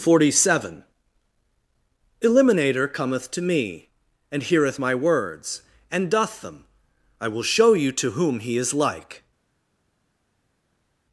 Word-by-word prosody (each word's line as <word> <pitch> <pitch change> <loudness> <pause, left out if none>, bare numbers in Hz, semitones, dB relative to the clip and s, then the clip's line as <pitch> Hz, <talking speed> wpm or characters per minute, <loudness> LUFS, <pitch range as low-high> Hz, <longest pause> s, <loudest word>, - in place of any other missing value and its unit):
Forty 160 -4 +5
seven" - - 0 1.4
Eliminator 170 - +3
cometh 130 -4 -5
to 175 - -6
me, 140 - -3 0.4
and 145 0 -4
heareth 145 -5 +1
my 130 -1 -1
words, 165 +6 -2 0.3
and 180 0 -2
doth 220 -2 0
them, - - -16 0.6
I 115 - -5
will 115 +1 -6
show 225 - +5
you 140 -9 0
to 130 -1 -2
whom 150 -9 -2
he 120 +2 -6
is 125 +2 -1
like. 145 - -4
145 Hz, 120 wpm, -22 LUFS, 125-175 Hz, 1.4 s, Forty